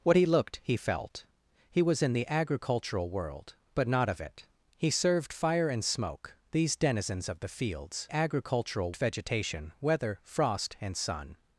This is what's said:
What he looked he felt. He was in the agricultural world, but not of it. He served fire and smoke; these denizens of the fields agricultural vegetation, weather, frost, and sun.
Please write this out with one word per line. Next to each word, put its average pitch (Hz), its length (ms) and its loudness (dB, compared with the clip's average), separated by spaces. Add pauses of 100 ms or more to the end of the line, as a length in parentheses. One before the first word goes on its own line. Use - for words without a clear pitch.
What 170 120 6
he 180 100 8
looked 165 380 2
he 120 140 0
felt. 107 480 -4 (440)
He 175 120 2
was 165 200 2
in 131 120 2
the 120 140 0
agricultural 127 800 0
world, 82 460 -6 (200)
but 131 120 2
not 127 220 2
of 95 100 -4
it. - 280 -12 (300)
He 160 120 0
served 175 420 2
fire 165 380 0
and 117 160 -2
smoke; - 500 -4 (160)
these 160 240 2
denizens 104 540 0
of 90 100 -6
the 101 80 -6
fields 85 640 -6
agricultural 127 840 0
vegetation, 107 840 -4
weather, 135 420 0
frost, - 560 0
and 95 160 -4
sun. 73 420 -6 (220)